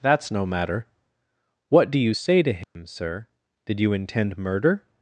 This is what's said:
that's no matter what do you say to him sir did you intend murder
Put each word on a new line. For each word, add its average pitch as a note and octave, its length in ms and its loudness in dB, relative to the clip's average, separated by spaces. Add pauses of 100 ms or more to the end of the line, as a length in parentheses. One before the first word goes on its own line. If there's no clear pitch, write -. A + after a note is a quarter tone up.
that's D3 300 2
no G2 160 -2
matter F2 400 -2 (800)
what E3+ 220 6
do C#3+ 80 0
you A2+ 160 2
say F3 320 2
to C#3 80 0
him E2+ 340 -10
sir F2 400 -8 (400)
did G#2 140 -4
you G#2 120 2
intend G2 460 -2
murder G2 480 0 (160)